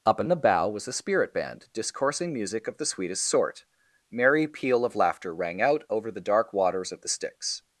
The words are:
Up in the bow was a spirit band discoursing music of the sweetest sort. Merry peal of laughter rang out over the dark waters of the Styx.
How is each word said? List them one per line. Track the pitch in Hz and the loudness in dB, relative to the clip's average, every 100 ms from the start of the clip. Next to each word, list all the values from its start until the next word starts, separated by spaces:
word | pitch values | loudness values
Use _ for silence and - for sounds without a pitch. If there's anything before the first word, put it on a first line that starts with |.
Up | - 110 | 2 2
in | 113 | 0
the | |
bow | 170 120 87 92 | 2 4 4 2
was | 104 127 | -4 -8
a | |
spirit | - - 190 - | -8 -2 0 0
band | 87 69 60 - | -2 -6 -10 -10
discoursing | 113 107 - 135 147 175 | -6 -6 -2 -2 -2 -4
music | 135 98 110 - | -4 -4 -4 -6
of | - | -6
the | 156 | -6
sweetest | - 87 95 | -4 -6 -2
sort. | - 143 73 - _ _ _ _ _ | 0 2 0 -4 _ _ _ _ _
Merry | 117 127 151 156 | 2 4 4 0
peal | - 135 120 | -2 2 2
of | 120 | 2
laughter | 104 90 - 92 | 2 2 2 -8
rang | 82 87 90 | -4 -4 0
out | 127 151 - | 2 0 -2
over | 110 110 | -4 -4
the | 98 | -6
dark | 90 104 113 | 2 2 2
waters | 98 92 92 90 | 2 2 2 -6
of | 87 | -8
the | 87 | -6
Styx. | - - _ - - _ _ | -4 -6 _ -8 -8 _ _